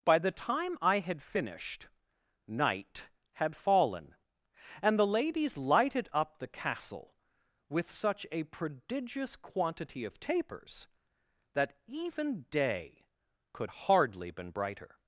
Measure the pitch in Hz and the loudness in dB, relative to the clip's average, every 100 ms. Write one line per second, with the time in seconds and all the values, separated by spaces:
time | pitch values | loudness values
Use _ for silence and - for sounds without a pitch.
0 | - 165 185 - - 269 359 349 170 202 | 8 6 6 -2 -2 -2 -2 2 2 2
1 | 175 165 - 202 117 82 - - - _ | 0 -8 -2 -2 -2 -8 -12 -12 -16 _
2 | _ _ _ _ - 113 139 98 - - | _ _ _ _ -8 0 2 0 -6 -18
3 | - _ _ - 156 156 - 196 135 90 | -18 _ _ -4 -4 0 4 6 6 0
4 | 71 - _ _ _ _ - - 208 214 | -10 -20 _ _ _ _ -20 0 2 4
5 | 202 208 311 320 302 - 131 165 269 254 | 4 2 0 -2 -4 -4 4 4 4 -2
6 | - 151 156 _ 127 - 151 120 - 95 | -2 -2 -2 _ -12 -6 -4 -4 -8 -12
7 | - _ _ _ _ _ _ 151 170 - | -14 _ _ _ _ _ _ -4 -4 -2
8 | 214 196 - 165 156 - 160 135 - 269 | -2 -2 -6 -6 -6 -6 -6 -6 -6 -6
9 | 240 277 269 - - 190 165 170 165 131 | -4 -6 -8 -10 -6 -2 -2 -2 -8 -6
10 | 107 - - 349 - 87 - - - _ | -8 -6 -2 -2 -2 -10 -12 -16 -16 _
11 | _ _ _ _ _ 143 139 _ - 285 | _ _ _ _ _ 0 0 _ -12 -6
12 | 349 311 302 208 123 151 135 92 76 _ | -6 -4 -4 -4 -2 0 2 0 -6 _
13 | _ _ _ _ _ - 110 - - 190 | _ _ _ _ _ -6 -6 -4 4 6
14 | 131 95 87 85 90 101 101 101 - - | 6 0 -8 -6 -6 -2 -4 -4 -14 -20